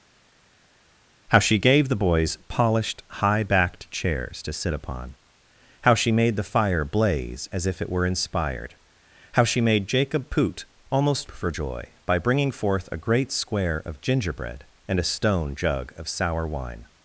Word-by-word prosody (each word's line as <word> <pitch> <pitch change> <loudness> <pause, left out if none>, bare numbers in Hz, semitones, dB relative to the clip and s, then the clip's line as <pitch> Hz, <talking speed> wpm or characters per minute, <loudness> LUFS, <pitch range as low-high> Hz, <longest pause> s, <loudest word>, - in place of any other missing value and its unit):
How - - +9
she 110 -1 +4
gave 135 +6 +6
the 130 - +1
boys 85 -5 +1
polished 115 -2 0
high 105 +2 +1
backed 95 -3 +1
chairs - - -3
to - - -6
sit - - -2
upon, 60 0 -9 0.6
how 120 - +7
she 115 +1 +2
made 115 -1 +3
the 100 -2 -4
fire 90 -9 +2
blaze 70 - -1
as 95 -1 -3
if 95 - -3
it - - -4
were 90 0 0
inspired, 85 -7 -2 0.6
how 120 - +6
she 120 +1 +2
made 105 -4 +3
Jacob 135 +2 0
Poot - - -1 0.2
almost 140 0 +1
for 85 - -5
joy 70 -5 -7 0.2
by 90 - +3
bringing 135 +7 +2
forth 100 -5 -2
a 85 - -6
great 115 - +1
square 90 -8 -1
of 75 -5 -11
gingerbread 85 - -3 0.2
and 95 - 0
a 90 - +1
stone 85 - 0
jug 70 -5 -3
of - - -11
sour 80 -1 -1
wine! 65 -6 -9
95 Hz, 160 wpm, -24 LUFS, 80-115 Hz, 0.6 s, How